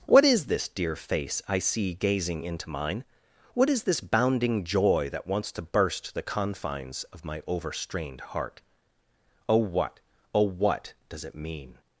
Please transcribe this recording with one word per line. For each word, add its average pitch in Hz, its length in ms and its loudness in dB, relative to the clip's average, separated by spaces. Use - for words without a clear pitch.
What 277 200 10
is 233 200 4
this 87 220 0
dear 82 280 -4
face - 520 -4
I 98 120 0
see 95 340 -2
gazing 87 500 -2
into 85 260 -6
mine, 76 340 -4
what 254 160 4
is 262 140 0
this 175 180 0
bounding 117 640 2
joy 90 480 2
that - 160 -6
wants 101 260 -4
to - 80 -6
burst 92 520 0
the 85 80 -4
confines 73 920 -6
of 78 140 -18
my 76 220 -6
overstrained 80 760 -6
heart? - 400 -8
Oh 110 100 4
what 90 420 0
oh 107 100 4
what 95 500 0
does 78 140 -10
it - 120 -12
mean?" 76 420 -8